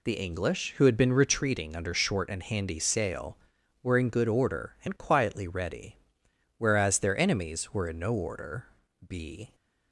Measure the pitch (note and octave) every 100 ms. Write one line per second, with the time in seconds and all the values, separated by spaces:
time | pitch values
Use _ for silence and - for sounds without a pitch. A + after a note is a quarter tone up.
0 | - A2 F#2+ E2 A2 F#3 - - C#3 A2
1 | B2+ B2+ C#3 - C#3 A#2 D#2 E2 F2 E2+
2 | - G2 F2 G2 - G#2+ G2 E2 - A2+
3 | G2+ C2+ D2 - _ _ _ _ B2 B2
4 | B2+ A#2+ A2+ A2+ C3 C2 - - - -
5 | - D3 A2+ G#2 F2+ F#2 F2 B1 - -
6 | _ _ _ _ _ _ A2+ G#2 G2+ F#2+
7 | G2+ G2+ F#3+ B2 E2 D#2+ - G#2+ E2+ D#2+
8 | F#2+ A#2 E2 - D2 B2+ - _ _ _
9 | F#2 F2+ D#2 E2+ A#2 _ _ _ _